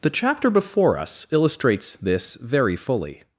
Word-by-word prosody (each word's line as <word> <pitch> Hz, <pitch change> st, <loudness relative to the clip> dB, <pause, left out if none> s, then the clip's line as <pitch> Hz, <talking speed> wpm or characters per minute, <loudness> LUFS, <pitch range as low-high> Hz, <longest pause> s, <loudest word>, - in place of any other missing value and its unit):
The 155 Hz, -, +2 dB
chapter 265 Hz, -, +1 dB
before 200 Hz, -2 st, +2 dB
us -, -, -4 dB
illustrates 155 Hz, -, +1 dB
this 95 Hz, -1 st, -2 dB
very 125 Hz, -6 st, 0 dB
fully. -, -, -5 dB
155 Hz, 140 wpm, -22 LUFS, -, -, The